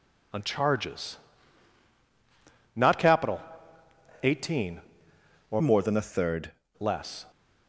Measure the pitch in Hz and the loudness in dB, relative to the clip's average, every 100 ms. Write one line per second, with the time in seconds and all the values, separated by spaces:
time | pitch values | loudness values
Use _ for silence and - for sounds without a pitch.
0 | _ _ _ 101 104 - 143 131 90 - | _ _ _ -10 -8 0 0 0 -4 -10
1 | - - - _ _ _ _ _ _ _ | -14 -16 -20 _ _ _ _ _ _ _
2 | _ _ _ _ - _ _ 113 127 - | _ _ _ _ -20 _ _ 2 4 6
3 | 165 160 113 90 - - - - - _ | 6 6 2 -4 -10 -20 -20 -20 -20 _
4 | - - 131 147 - 160 92 85 - - | -20 -2 -2 -2 -4 -4 -4 -8 -18 -20
5 | - _ _ _ _ 110 143 107 98 107 | -20 _ _ _ _ 0 4 4 4 -2
6 | - - 85 82 - _ _ _ 107 82 | -2 -2 -2 -2 -8 _ _ _ -4 -4
7 | - - - _ _ _ | -8 -16 -18 _ _ _